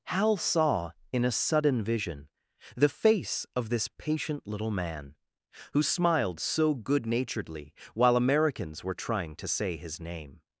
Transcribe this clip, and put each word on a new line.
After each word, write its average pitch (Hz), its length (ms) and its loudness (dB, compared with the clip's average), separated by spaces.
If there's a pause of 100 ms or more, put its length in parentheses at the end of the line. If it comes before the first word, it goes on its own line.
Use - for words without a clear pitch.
Hal 202 320 2
saw 117 540 2 (200)
in 123 140 2
a 123 60 2
sudden 143 520 2
vision 98 460 -4 (460)
the 139 140 4
face - 560 0 (100)
of 113 140 -2
this 117 180 0
patient - 600 -6
little 107 240 -2
man, 80 440 -4 (580)
who 147 100 4
smiled 143 560 2
so 156 340 2
good 131 320 0
naturedly 107 680 -4 (200)
while 123 220 6
Americans 127 680 2
were 92 100 -2
trying 87 420 -4
to - 120 -8
say 90 300 -2
his 80 220 -8
name. 80 420 -10 (180)